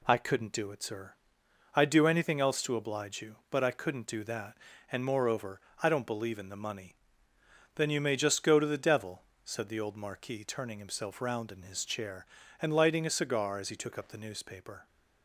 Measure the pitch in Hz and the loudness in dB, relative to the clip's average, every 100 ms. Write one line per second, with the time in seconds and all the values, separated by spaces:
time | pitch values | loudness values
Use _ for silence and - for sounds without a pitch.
0 | - 123 - 131 110 - 101 101 - 101 | 4 2 2 -2 -2 -6 -8 -8 -10 -10
1 | 95 - _ _ _ _ _ - 147 151 | -14 -20 _ _ _ _ _ 4 6 8
2 | 156 165 165 147 135 131 - 117 107 104 | 8 4 0 2 2 2 -2 -2 -2 -6
3 | 101 - 110 110 _ 135 127 - 165 135 | -6 -10 -14 -18 _ 0 0 0 -4 -4
4 | 110 110 107 113 101 - - - _ 127 | -6 -6 -4 -6 -8 -16 -20 -20 _ -4
5 | 131 135 123 110 98 95 _ - 165 156 | 0 2 2 2 -4 -12 _ 0 2 2
6 | 113 107 117 107 95 101 107 101 92 _ | 0 -4 -4 -6 -10 -8 -8 -8 -14 _
7 | _ _ _ _ _ - _ - 151 147 | _ _ _ _ _ -20 _ -2 0 2
8 | 143 131 147 - - 151 151 147 165 143 | 2 2 2 4 6 6 6 2 4 4
9 | 95 92 _ _ - - 104 110 104 104 | 2 -14 _ _ -10 -8 -4 -4 -4 -6
10 | 104 95 - 110 107 - 123 104 98 - | -10 -10 -10 -10 -8 -8 -8 -10 -10 -8
11 | 104 - 123 120 113 92 92 95 - - | -8 -4 -2 -2 -4 -12 -10 -10 -6 -4
12 | 107 92 - - - - 160 151 160 165 | -6 -8 -16 -20 -20 -6 2 6 6 4
13 | 160 - 143 120 101 101 98 107 113 - | -2 -2 0 0 0 -2 -6 -8 -8 -8
14 | - 110 107 104 - 95 101 98 - _ | -12 -12 -10 -12 -12 -14 -14 -16 -20 _
15 | _ _ | _ _